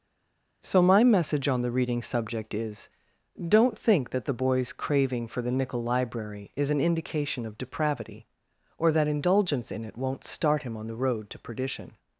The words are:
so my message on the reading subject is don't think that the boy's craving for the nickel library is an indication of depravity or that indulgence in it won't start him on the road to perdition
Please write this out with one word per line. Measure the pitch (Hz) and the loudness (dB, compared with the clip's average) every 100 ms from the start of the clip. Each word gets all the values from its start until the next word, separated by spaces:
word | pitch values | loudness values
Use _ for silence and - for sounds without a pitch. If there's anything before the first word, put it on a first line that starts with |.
| _ _ _ _ _ _ | _ _ _ _ _ _
so | - 190 | 2 4
my | 180 196 | 6 6
message | 247 202 165 147 139 | 6 4 2 0 0
on | 127 | 0
the | 123 | 0
reading | 123 123 120 | 0 0 0
subject | - 123 110 113 110 | 0 -2 -2 -6 -4
is | 107 113 104 - _ _ _ _ - 170 | -4 -4 -6 -16 _ _ _ _ -10 2
don't | 214 247 | 4 4
think | - - 180 127 | 2 2 2 2
that | 131 131 | -4 -2
the | |
boy's | 120 131 131 123 | -2 0 2 0
craving | - - 143 135 123 117 | -6 -2 0 2 -2 -4
for | - | -4
the | 120 | -2
nickel | 131 131 123 | 0 -2 -2
library | 117 123 123 117 107 104 101 | 0 0 0 -4 -8 -10 -10
is | - 139 | -4 -2
an | 147 | 2
indication | 170 165 - 156 143 - 113 | 2 0 -2 -4 -4 -6 -8
of | 107 | -8
depravity | 123 - 151 139 107 104 _ _ _ _ _ _ | -10 -2 -2 -2 -6 -12 _ _ _ _ _ _
or | 165 | 2
that | 156 151 | 2 0
indulgence | 147 175 196 190 131 - | 0 2 2 2 -2 -2
in | 98 110 | -8 -8
it | - | -4
won't | 131 135 | -4 -4
start | - - 151 151 | -8 -2 0 0
him | 123 110 | -2 -6
on | 110 | -6
the | |
road | 113 131 113 104 | -2 -2 -2 -6
to | - | -12
perdition | - 113 127 - 95 - _ | -10 -6 -6 -6 -12 -18 _